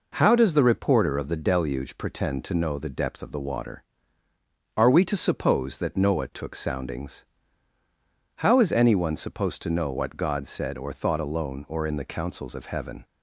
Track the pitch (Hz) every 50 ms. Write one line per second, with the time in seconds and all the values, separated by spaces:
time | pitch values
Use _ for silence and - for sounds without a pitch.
0 | _ _ - - - 202 240 226 233 190 147 151 127 123 113 - - - 135 117
1 | 95 76 69 71 69 69 82 78 73 - 92 90 82 73 67 65 65 - - -
2 | - 87 - - 104 78 67 67 - - 90 85 82 80 73 71 69 73 65 71
3 | 71 65 - - 76 65 69 73 69 69 69 57 57 58 53 - _ _ _ _
4 | _ _ _ _ _ _ _ _ _ _ _ _ _ _ _ - 113 123 127 170
5 | 190 - 208 175 - - - _ - 156 98 69 64 69 - - 87 80 - 95
6 | 95 101 95 78 67 65 _ - - 65 - - - 85 67 65 65 65 62 64
7 | 71 73 - - _ _ _ _ _ _ _ _ _ _ _ _ _ _ _ _
8 | _ _ _ _ _ _ _ - - 175 240 269 220 151 - 113 120 120 107 92
9 | 87 80 78 - - 85 - - 101 90 - - - 85 85 85 80 71 65 65
10 | 69 65 - 73 85 78 71 71 71 - - - 76 67 69 65 67 71 69 _
11 | - 95 82 78 78 73 78 82 78 69 67 69 71 - 78 80 78 78 76 73
12 | 69 - - - 82 85 - - 69 64 - 67 - - - 76 65 65 58 50
13 | - _ _ _